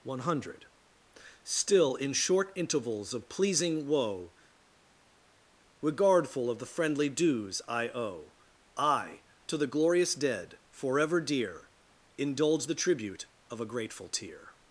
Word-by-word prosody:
One 130 -1 -7
hundred 145 -2 -4 0.8
"Still 180 -9 +4
in 140 +1 -3
short 190 +8 +3
intervals 120 - -2
of 120 -3 -8
pleasing 175 -6 +1
woe, 100 - -1 1.5
Regardful 155 -6 +3
of 115 - -7
the 125 - -9
friendly 150 -3 0
dues 130 - 0
I 120 0 -1
owe, 120 -1 -8 0.4
I - - +1 0.3
to 160 - -2
the 150 -2 0
glorious 170 +5 +3
dead, 145 -4 -3
forever 155 +6 +1
dear, 145 -7 -3 0.5
Indulge 150 +3 +1
the 165 +1 -2
tribute 105 - -1 0.2
of 120 0 -10
a 115 - -4
grateful 115 -1 -8
tear." - - -7
145 Hz, 120 wpm, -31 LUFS, 120-165 Hz, 1.5 s, Still